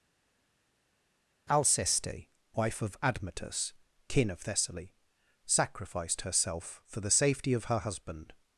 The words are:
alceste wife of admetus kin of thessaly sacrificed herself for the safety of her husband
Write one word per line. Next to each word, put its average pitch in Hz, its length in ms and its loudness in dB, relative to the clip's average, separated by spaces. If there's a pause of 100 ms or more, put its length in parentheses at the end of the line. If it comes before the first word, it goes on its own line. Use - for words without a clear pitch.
(1500)
alceste 95 760 2 (280)
wife 113 280 0
of 107 220 -4
admetus - 680 -2 (360)
kin 123 220 4
of 87 120 -10
thessaly 87 520 -4 (520)
sacrificed - 760 -2
herself - 640 -2
for - 160 -8
the 98 100 0
safety 139 400 4
of 120 140 0
her 113 140 2
husband 87 540 -8 (240)